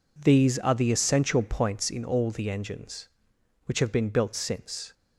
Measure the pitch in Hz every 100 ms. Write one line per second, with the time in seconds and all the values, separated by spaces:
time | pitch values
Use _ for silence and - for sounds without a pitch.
0 | _ - 147 139 131 123 123 127 120 113
1 | - 139 139 131 107 - 113 101 - 123
2 | 117 123 117 110 104 98 101 - - -
3 | - _ _ _ _ _ - 127 123 120
4 | 110 113 107 - - 98 - - - _
5 | _